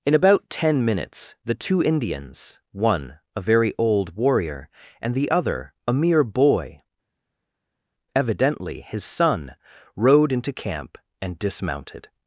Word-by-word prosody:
In 145 +2 +3
about 195 +5 +4
ten 155 -6 +1
minutes 110 -5 -2
the 115 - -1
two 185 +7 +1
Indians, 70 - -2
one 85 - -2 0.2
a - - -5
very 110 +3 +3
old 100 -7 0
warrior 85 - -1 0.3
and 115 +1 -4
the 135 +3 -1
other 175 - -1
a 120 - +1
mere 155 +3 +3
boy, 130 +5 +1 1.3
evidently - - -1
his - - -4
son, 70 -4 +3 0.4
rode 135 +7 +5
into 125 +2 -1
camp - - -8 0.2
and 90 -3 -7
dismounted. 90 -8 -4
115 Hz, 125 wpm, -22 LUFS, 90-145 Hz, 1.3 s, rode